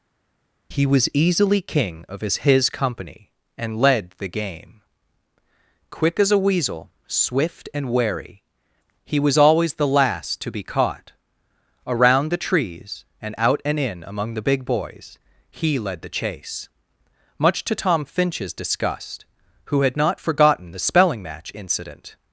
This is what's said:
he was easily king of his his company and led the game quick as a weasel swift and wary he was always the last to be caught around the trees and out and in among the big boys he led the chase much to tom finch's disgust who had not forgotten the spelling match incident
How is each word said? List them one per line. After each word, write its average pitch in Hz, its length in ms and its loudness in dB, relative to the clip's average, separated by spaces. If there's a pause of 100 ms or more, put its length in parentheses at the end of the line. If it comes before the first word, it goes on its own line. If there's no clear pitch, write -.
(720)
he 139 140 0
was 135 260 2
easily 190 480 4
king 90 480 -2
of 101 140 -10
his 107 260 -2
his 131 220 4
company - 600 -6 (280)
and 113 240 -4
led 117 380 2
the 95 100 -4
game 104 500 -10 (1080)
quick - 280 0
as 202 140 4
a 202 60 4
weasel 175 520 0 (160)
swift - 680 -2
and 139 160 -4
wary 104 520 -2 (600)
he 147 160 -2
was 143 180 4
always 160 360 6
the 139 200 0
last 120 460 0
to - 120 -8
be 101 120 -6
caught - 480 -2 (760)
around 127 440 4
the 170 160 -2
trees 104 580 -4 (160)
and 107 180 -8
out 123 280 2
and 151 120 0
in 101 300 -4
among 104 260 -4
the 110 140 -4
big 135 160 0
boys - 540 -6 (320)
he 151 280 -2
led 95 220 -4
the - 160 -12
chase - 540 -8 (680)
much 165 280 0
to 220 100 -2
tom 160 300 0
finch's 175 480 -2
disgust - 720 -6 (400)
who 143 160 0
had 131 160 0
not 156 240 0
forgotten 151 520 2
the 92 140 -8
spelling 160 380 2
match 80 320 -12
incident 90 600 -8 (180)